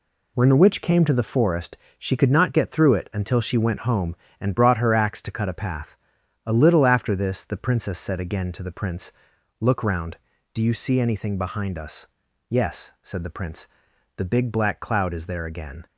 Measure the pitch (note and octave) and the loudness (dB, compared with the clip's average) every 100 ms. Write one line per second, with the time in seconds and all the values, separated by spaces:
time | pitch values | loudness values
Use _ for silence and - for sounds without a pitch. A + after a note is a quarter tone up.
0 | _ _ _ - B2+ C3+ G3+ - - E3+ | _ _ _ 2 4 8 6 4 0 2
1 | D3+ B2 A2+ C3+ G#2 E2+ - - _ _ | 4 2 0 0 2 0 -4 -14 _ _
2 | - C3 B2+ C#3+ F3 D#3+ A2+ - D#3 G2+ | -4 2 4 4 4 0 -2 4 4 4
3 | - G#2 G2+ B2 - A#2 A2+ A2 B2 A2 | 0 -6 0 0 2 0 0 0 -2 0
4 | F2 E2 _ _ G2 F#2+ A#2+ A2+ A#2+ A2 | -2 -6 _ _ -4 4 4 4 2 2
5 | G#2+ - - - G2 E2+ G2 D#2 - _ | 0 -4 -8 -6 -6 -4 -6 -6 -12 _
6 | _ _ _ _ - A2+ D#3 E3+ C3 B2 | _ _ _ _ -2 4 6 6 4 2
7 | - F#2+ G2 F#2+ - G2+ - B2 G#2 F2+ | 0 -2 -2 -4 -8 -6 -2 -2 -2 -4
8 | - F2+ F2+ G2 F2+ E2+ F2+ - G2 F2 | -4 -4 -4 -4 -4 -6 -10 -6 -6 -4
9 | - _ _ _ _ _ A2+ C3 A2 F2+ | -8 _ _ _ _ _ 0 0 -2 -2
10 | E2 - _ _ _ A2+ A2+ A2+ - B2+ | -4 -12 _ _ _ -2 0 0 0 0
11 | A#2+ G#2+ G#2+ G2 F2+ G#2 G2 E2 D2+ - | 0 -2 -4 -4 -4 -4 -6 -8 -10 -12
12 | - _ _ _ _ A#2 F2+ - - _ | -14 _ _ _ _ -2 -2 -6 -12 _
13 | - F#2 F2 - F#2+ E2 - _ _ _ | -10 -8 -8 -8 -8 -8 -12 _ _ _
14 | _ - F2+ A#2+ B2 A2 G#2 - - G#2+ | _ -8 -2 0 0 0 -2 -4 -4 -2
15 | F#2 E2 E2+ F2 E2 D#2+ D2+ D2+ - | 0 -4 -6 -6 -6 -8 -10 -14 -16